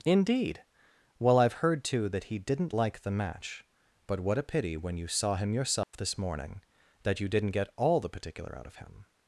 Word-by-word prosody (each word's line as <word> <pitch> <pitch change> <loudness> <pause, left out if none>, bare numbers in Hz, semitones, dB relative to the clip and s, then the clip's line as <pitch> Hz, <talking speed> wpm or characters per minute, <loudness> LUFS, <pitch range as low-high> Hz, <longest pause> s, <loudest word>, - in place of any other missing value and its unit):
"Indeed! 195 +7 +3 0.6
well, 125 +1 +7
I've 120 +1 +5
heard, 165 -4 +3
too, 115 -7 0
that 95 -1 -4
he 110 - -6
didn't 135 - -2
like 110 -1 0
the 100 - -5
match: 100 -4 -5 0.4
but 100 -2 -2
what 100 +7 +1
a - - 0
pity, 140 - -2
when 90 +2 -6
you 85 0 -7
saw 100 +3 +1
him 105 +2 -1
yourself 130 +2 0
this 95 -2 -2
morning, 90 -1 -6 0.4
that 100 - 0
you 100 - -2
didn't 105 0 +1
get 100 0 -2
all - - +4
the - - -6
particular - - -12
out - - -14
of - - -19
him. - - -19
105 Hz, 205 wpm, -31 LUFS, 95-130 Hz, 0.6 s, well